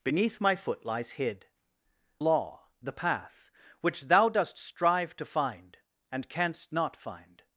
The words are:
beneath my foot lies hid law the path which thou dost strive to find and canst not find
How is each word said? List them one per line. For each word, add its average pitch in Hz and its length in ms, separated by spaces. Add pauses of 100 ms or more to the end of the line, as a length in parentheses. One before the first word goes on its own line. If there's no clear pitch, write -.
beneath 180 380
my 196 140
foot 123 300
lies 117 260
hid 113 360 (720)
law 147 480 (140)
the 123 120
path - 580 (300)
which 170 220
thou 185 260
dost 202 280
strive 175 600
to - 80
find 98 520 (340)
and 131 180
canst 170 420
not 160 240
find 90 480 (140)